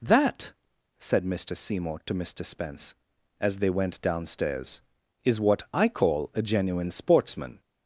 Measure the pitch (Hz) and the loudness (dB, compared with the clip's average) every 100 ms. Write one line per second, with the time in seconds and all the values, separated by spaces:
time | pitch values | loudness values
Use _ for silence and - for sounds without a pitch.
0 | 120 240 285 - - _ _ _ _ _ | 6 4 4 -2 -12 _ _ _ _ _
1 | - 107 90 90 - 90 - 98 85 78 | 0 0 2 -4 -2 -2 0 -2 -4 -6
2 | - 92 87 - - - 76 69 - - | -4 -2 -2 -2 -4 -4 -6 -4 -6 -8
3 | _ _ _ _ 101 98 98 92 95 - | _ _ _ _ -2 2 0 2 -2 -2
4 | 90 85 82 - 78 67 65 - _ _ | -2 -2 -4 -4 -4 -4 -6 -8 _ _
5 | _ _ 127 107 104 101 - 147 226 - | _ _ 0 2 4 4 0 0 0 2
6 | 90 73 73 - 110 107 95 87 87 - | 2 2 -4 -4 0 0 0 -2 -2 -4
7 | - 165 - - 65 57 _ _ | 4 4 4 -8 -8 -12 _ _